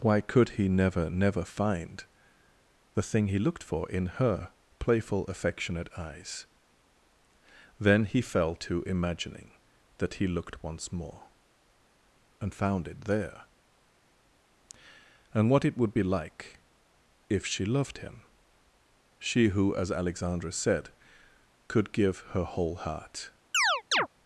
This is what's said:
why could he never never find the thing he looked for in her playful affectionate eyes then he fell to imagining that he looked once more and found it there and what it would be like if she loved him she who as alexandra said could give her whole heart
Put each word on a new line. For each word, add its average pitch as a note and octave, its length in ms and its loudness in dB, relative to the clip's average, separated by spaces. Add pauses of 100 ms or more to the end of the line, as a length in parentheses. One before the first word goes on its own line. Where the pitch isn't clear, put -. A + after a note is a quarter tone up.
why G#2+ 180 6
could A#2 380 4
he G2+ 100 4
never F#2 440 2
never F#2 340 2
find F#2+ 580 -4 (920)
the G#2+ 80 0
thing G#2+ 240 0
he G2 100 0
looked B2+ 260 -2
for E2 280 -4
in F#2 160 -2
her G2 440 -2 (280)
playful A2 460 0
affectionate F2 720 -4
eyes D#2+ 520 -12 (1300)
then G#2 260 6
he B2 160 2
fell E2+ 340 2 (120)
to F2 160 0
imagining - 760 -4 (420)
that - 160 -2
he G2+ 100 2
looked F2 380 -4
once D#2+ 280 -10
more E2 340 -10 (1120)
and G2 140 -4
found G2 340 -2
it - 140 -14
there G2+ 440 -2 (1900)
and A2 160 6
what C#3 120 6
it D3+ 140 0
would A2+ 160 2
be G#2+ 120 2
like F#2 580 -4 (680)
if G2 160 0
she - 200 -2
loved B2+ 320 -2
him A2 260 -14 (960)
she A#2 300 4
who G2 260 2
as F#2 160 -2
alexandra F2 640 -4
said - 380 0 (760)
could - 240 0
give G2 300 2 (100)
her F2+ 140 0
whole E2+ 320 -2
heart - 540 -10 (960)